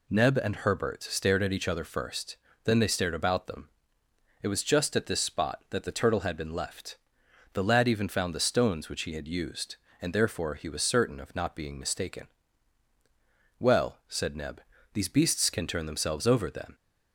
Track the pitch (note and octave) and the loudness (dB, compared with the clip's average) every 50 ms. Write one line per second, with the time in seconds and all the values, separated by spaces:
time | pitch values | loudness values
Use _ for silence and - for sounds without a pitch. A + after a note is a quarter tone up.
0 | _ _ G2 G#2 A#2 C3+ C3+ C3 - G#2 G2+ - - G#2+ G2 - - C2 - - | _ _ 4 6 6 6 4 2 0 0 -4 0 2 0 2 2 -2 -6 -6 -8
1 | - - - - - G2 F#2+ F#2+ G2+ F#2+ F#2+ F#2 - F#2+ F2 D#2+ D#2+ - - - | -8 -6 -6 0 2 4 4 4 2 0 0 -2 0 -2 -2 -2 -4 -6 -6 -6
2 | B1 B1 - - - - - _ _ _ _ _ _ - A2+ A2+ A2+ G2 - - | -6 -4 -8 -8 -8 -10 -14 _ _ _ _ _ _ 4 4 6 4 4 2 0
3 | G2 F2 E2 E2 E2 F#2 F#2 F2+ - - - - C#2+ _ _ _ _ _ _ _ | 0 0 0 0 2 2 2 0 -2 -6 -12 -12 -14 _ _ _ _ _ _ _
4 | _ _ _ _ _ _ _ _ - G#2+ G2+ - - - C#3+ D3+ D3 - - A2 | _ _ _ _ _ _ _ _ -2 -2 -2 0 2 2 2 2 2 2 -2 -2
5 | - - F#2 - - - _ - E2 C2+ - - _ _ - F#2+ - F2 - - | -2 0 -2 -2 -2 -2 _ -2 -2 -2 -2 -8 _ _ -6 -6 -6 -6 -4 2
6 | - A#2 A2 G2+ - F#2 E2 D#2 D#2+ D#2 D#2+ F2 D2+ - - - - - - _ | 2 2 2 2 0 -2 -4 -4 -6 -6 -4 -6 -6 -6 -10 -16 -16 -16 -16 _
7 | _ _ _ _ _ _ _ _ - _ _ G2+ F#2+ G2+ A#2 A#2+ A#2+ B2 A2+ G2 | _ _ _ _ _ _ _ _ -20 _ _ -2 2 4 4 4 4 4 2 0
8 | G#2 F2+ - G2 F#2 F2 D#2+ D2+ - - - B2 B2 A2+ F2 D#2 D2+ - C#2+ - | -2 -2 0 -2 -2 -2 -2 -2 -2 2 2 4 4 4 2 -2 -6 -8 -8 -8
9 | - F2 D#2+ D#2+ D2 D#2 E2+ F2+ E2 - - - - - - _ _ _ _ _ | -6 -6 -6 -8 -6 -4 -4 -4 -4 -4 -6 -10 -10 -10 -12 _ _ _ _ _
10 | - F2+ - G#2 A2+ G#2+ - - E2+ D2+ D2 - - E2 C#2+ - - - - B2 | -8 -2 2 2 2 2 0 -4 -4 -4 -4 -6 -8 -8 -4 -2 -2 2 4 2
11 | A#2 - - C2+ C2+ - - F2+ F2 E2 - - D2 C#2+ C#2+ C2+ C2+ - - - | 2 2 -2 -12 -12 -8 -4 -4 -4 -4 -4 -6 -8 -8 -8 -6 -6 -6 -4 -4
12 | F#2+ F2 - - - _ _ _ _ _ _ _ _ _ _ _ _ _ _ _ | -4 -6 -6 -12 -14 _ _ _ _ _ _ _ _ _ _ _ _ _ _ _
13 | _ _ _ _ _ _ _ _ _ _ _ _ - B2 A#2+ F2+ C2 B1 - _ | _ _ _ _ _ _ _ _ _ _ _ _ 4 6 6 6 4 0 -6 _
14 | _ _ - - - D#2+ D2 D2+ C#2+ C2 A#1 - - _ _ _ _ _ _ G#2+ | _ _ -6 -4 -4 -4 -4 -6 -10 -10 -10 -14 -20 _ _ _ _ _ _ -4
15 | G2 - - C#3 E3 - - - - - - - E2 D#2 - F2 D#2+ D#2 D#2 - | -4 2 2 2 2 4 2 0 0 0 0 -2 -4 -4 -4 -4 -4 -4 -4 -4
16 | - E2 D#2 D2 - A#2 B2+ A#2+ F#2 D#2+ - - - - - _ _ _ _ _ | -2 -2 -2 0 4 4 4 4 2 -4 -6 -10 -12 -12 -16 _ _ _ _ _
17 | _ _ | _ _